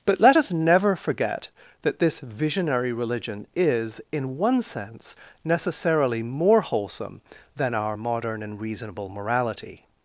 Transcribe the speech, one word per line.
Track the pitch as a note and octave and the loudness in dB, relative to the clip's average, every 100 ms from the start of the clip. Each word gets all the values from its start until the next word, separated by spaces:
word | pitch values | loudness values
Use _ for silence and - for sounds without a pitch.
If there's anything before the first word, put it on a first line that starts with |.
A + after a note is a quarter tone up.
But | - - | 2 6
let | A3 | 8
us | D4 - | 8 2
never | E3+ D#3+ F3+ G3+ | 2 6 6 4
forget | F#3 - A2+ A2 - - _ - _ | 0 -4 -2 -2 -4 -10 _ -20 _
that | - - | -4 2
this | - - | 0 0
visionary | B2+ G#2 D3+ G3 E3 B2 B2+ | -12 -4 -2 0 0 0 0
religion | A#2 A#2 A#2+ - G#2 - | -2 -2 -4 -4 -10 -6
is, | - F3 A#2 A2+ - - | 0 2 2 -2 -8 -6
in | D#3 C3 C3+ | -6 -4 -2
one | G#3+ B3+ | 0 0
sense, | - A#2+ G2+ A2+ - - - _ | -2 -8 -10 -12 -16 -16 -20 _
necessarily | D#3 E3 F#3 - E3+ D#3+ C3+ A2+ | -2 0 0 -2 0 2 2 0
more | A2+ C#3 F3+ A3 | -4 0 4 4
wholesome | D#3+ A2+ G2+ - G2+ G2 _ - _ - | 4 -2 -4 -8 -10 -12 _ -20 _ -4
than | C3 | -2
our | A#2 G#2+ G#2+ | 0 -2 -4
modern | A#2 A#2 A2+ A2 | -2 -2 -2 -6
and | G#2+ G#2 | -8 -8
reasonable | A2 G#2 A2 F#2+ G2 | -6 -6 -8 -8 -8
morality. | G2+ G2+ B2 A#2+ G#2 - - _ _ | -6 -2 0 0 -4 -12 -18 _ _